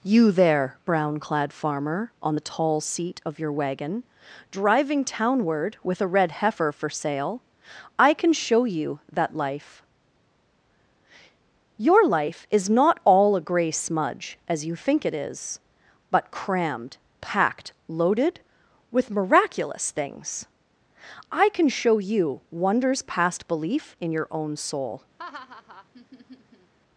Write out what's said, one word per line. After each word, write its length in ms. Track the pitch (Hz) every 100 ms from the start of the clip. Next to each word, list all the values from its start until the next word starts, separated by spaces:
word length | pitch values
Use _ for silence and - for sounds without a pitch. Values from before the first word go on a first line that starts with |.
You 280 | 190 226 226
there, 460 | 180 175 147 135 -
brown 360 | - 160 151 151
clad 340 | - 151 143
farmer 580 | - 156 143 147 170 233 _
on 120 | 156
the 80 | 151
tall 380 | - - 160 156
seat 420 | - - 170 -
of 120 | 165 147
your 140 | 156
wagon, 540 | 147 139 135 147 214 - _ - - _
driving 540 | 190 202 233 277 285
townward 720 | 262 - 226 262 170 156 180 -
with 180 | 180 180
a 60 | 196
red 240 | 190 180
heifer 400 | 147 208 - 156
for 180 | - 151
sale, 540 | - 151 139 147 240 _ _ - - - -
I 140 | 254
can 200 | 320 339
show 300 | 302 - 233
you 380 | 247 170 143 143 _
that 240 | 180 160
life 480 | 156 139 143 - - _ _ _ _ _ _ _ _ _ _ _ _ _ - - _ _ _ _ -
your 240 | 226 403
life 400 | 349 165 151 - -
is 180 | 208 190
not 300 | 226 302 -
all 320 | - 190 208 196
a 40 |
gray 300 | 151 175 165
smudge, 680 | - - 160 139 - - - -
as 160 | 165
you 100 | 156
think 300 | 170 - 294
it 100 | 170
is, 460 | 151 139 135 - - _ _ _ _ _
but 220 | 175 -
crammed, 640 | - - 185 165 120 120 - _ _
packed, 520 | - 202 160 - - _ -
loaded 540 | 160 170 208 311 - _ _ _ _ _
with 200 | 247 254
miraculous 800 | 208 190 311 415 - 151 - -
things. 540 | - 143 - 147 - - _ _ _ _ _ - - -
I 200 | 302 415
can 160 | - 285
show 300 | - 233 220
you 420 | 190 220 160 127 _
wonders 520 | 165 190 226 254 269
past 440 | - - 175 - -
belief 480 | 165 160 285 - _
in 100 | 170
your 160 | 160 147
own 240 | 160 156 151
soul. 460 | - 147 131 98 _ _ 339 285 254 226 _ 190 196 247 240 240 - 254 _ 196 180 _ _